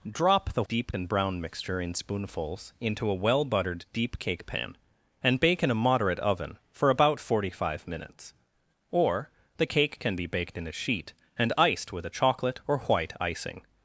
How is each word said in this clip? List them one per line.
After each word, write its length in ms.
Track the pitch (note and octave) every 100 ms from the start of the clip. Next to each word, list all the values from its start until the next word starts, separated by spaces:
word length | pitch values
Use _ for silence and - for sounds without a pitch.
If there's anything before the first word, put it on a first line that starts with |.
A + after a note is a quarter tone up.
| A#2
Drop 440 | G#2+ F3 G3 -
the 100 | - G#2
deep 260 | A#2 -
and 120 | G2+ F#2
brown 360 | G2+ F#2+ F#2
mixture 360 | E2 - - F#2
in 140 | F2
spoonfuls 800 | E2+ - G2+ G2 - D#2 F#2 - _
into 300 | A2+ G#2+ G#2+
a 40 |
well 300 | F#2+ G#2 C3+
buttered 400 | D3 G#2 F#2 F2 -
deep 260 | A#2 A#2 -
cake 280 | - F2 -
pan, 320 | B1+ A#1 - _ _ _ _
and 160 | C3 B2+
bake 240 | E3 F3+
in 80 | D3
a 40 |
moderate 440 | A2 B2 B2+ G2 F2
oven 360 | G#2 F#2 D2 - _
for 180 | - C#3+
about 320 | C3 D3+ C#3+
forty 300 | - A2 G2
five 360 | - E2+ D#2 -
minutes; 460 | E2 - - - _ _ _ _ _ _
or, 380 | F3 D3 F#2 - _ _ -
the 80 | E3
cake 320 | D3+ D3+ -
can 180 | A#2+ F#2
be 80 |
baked 320 | E2+ F2+ F2 -
in 100 | E2
a 60 |
sheet 400 | - - G#2 - _ _ -
and 140 | A#2 -
iced 340 | E3 F#2+ -
with 140 | F2+ F2
a 100 | -
chocolate 440 | C3 B2 B2+ - -
or 120 | C#3+
white 340 | - G2 D#2+ -
icing. 460 | F2 E2+ - E2 _ _